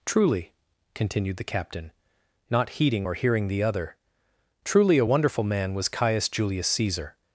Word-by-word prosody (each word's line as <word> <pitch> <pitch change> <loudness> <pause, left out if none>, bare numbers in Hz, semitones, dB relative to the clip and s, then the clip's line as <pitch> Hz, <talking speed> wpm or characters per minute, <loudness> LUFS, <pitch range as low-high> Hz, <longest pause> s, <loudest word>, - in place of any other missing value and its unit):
"Truly," 165 - +1 0.4
continued 100 -3 -3
the - - -8
Captain, 80 -1 -7 0.6
not 120 0 +1
heeding 115 -11 0
or 90 -1 -3
hearing 110 -1 0
the 100 +2 -1
other, 110 -2 -3 0.7
"Truly 200 -6 +5
a 120 - +4
wonderful 135 -1 +2
man 100 -2 -2
was 95 -1 0
Caius 110 -3 +1
Julius 95 -5 -2
Caesar! 90 - -1
105 Hz, 145 wpm, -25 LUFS, 95-125 Hz, 0.7 s, Truly